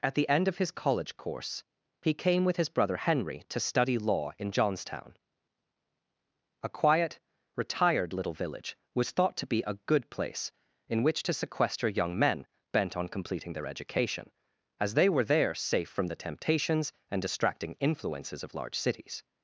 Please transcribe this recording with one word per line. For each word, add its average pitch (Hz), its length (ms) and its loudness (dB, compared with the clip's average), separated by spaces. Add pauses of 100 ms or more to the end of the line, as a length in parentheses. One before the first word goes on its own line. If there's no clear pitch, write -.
At 135 120 0
the 147 120 4
end 165 200 4
of 180 100 -2
his 180 140 0
college 104 440 0
course, - 480 -8 (400)
he 156 120 2
came 180 300 2
with 180 120 2
his - 140 0
brother 95 260 2
Henry 90 540 0
to 120 100 -4
study 123 380 2
law 90 400 0
in 104 120 -2
Johnstown. 98 640 -2 (1500)
A 110 80 -6
quiet, 156 500 2 (360)
retired 120 580 0
little 90 180 -2
village 78 460 -6 (160)
was 123 160 2
thought - 280 2
to - 80 -6
be 110 200 2
a 101 120 -4
good 147 300 0
place - 440 -6 (360)
in 113 140 0
which - 220 0
to 156 100 -2
sequester - 540 -2
young 92 300 0
men 107 280 0 (260)
bent 98 240 2
on 87 120 -2
completing 90 440 -6
their 76 140 -6
education, - 640 -4 (480)
as 104 160 -2
they 165 140 6
were 147 160 4
there 120 300 2
safe 90 340 0
from 92 180 -2
the 82 100 -4
temptations 156 760 0 (180)
and 98 100 0
distracting 87 580 -2
influences 78 640 -2
of - 120 -12
large 64 220 -6
cities. - 460 -4 (220)